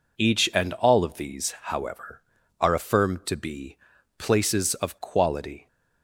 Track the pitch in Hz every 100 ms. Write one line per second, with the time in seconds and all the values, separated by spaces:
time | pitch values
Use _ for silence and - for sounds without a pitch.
0 | _ - 110 110 - 92 87 - 120 120
1 | 85 - 71 67 - - - 73 67 -
2 | - - _ _ _ _ 87 85 - 107
3 | 98 90 - 80 80 71 67 - _ _
4 | _ _ - 107 - 104 90 - 92 -
5 | - 98 87 73 73 71 _ _ _ _